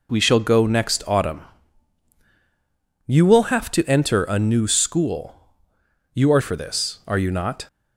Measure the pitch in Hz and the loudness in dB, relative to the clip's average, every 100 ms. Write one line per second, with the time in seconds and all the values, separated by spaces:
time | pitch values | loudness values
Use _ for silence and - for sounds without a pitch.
0 | _ 110 - 117 110 113 110 113 110 - | _ -2 2 2 4 2 2 0 -2 -6
1 | - 101 85 76 - _ _ _ _ _ | -2 -2 -2 -8 -18 _ _ _ _ _
2 | _ _ _ _ _ _ _ _ _ _ | _ _ _ _ _ _ _ _ _ _
3 | - 135 180 233 220 247 - - - 139 | 0 2 6 4 4 -4 -2 -4 0 0
4 | 147 107 90 101 107 117 107 - - 170 | 2 0 0 -2 0 0 0 -2 -2 -2
5 | 147 78 - - _ _ _ _ _ _ | -2 -6 -10 -20 _ _ _ _ _ _
6 | _ - 139 143 - 85 - - - - | _ 0 2 2 0 -8 -8 -8 -8 -10
7 | - 98 92 92 87 - - _ _ | -4 -2 -2 -2 -6 -8 -16 _ _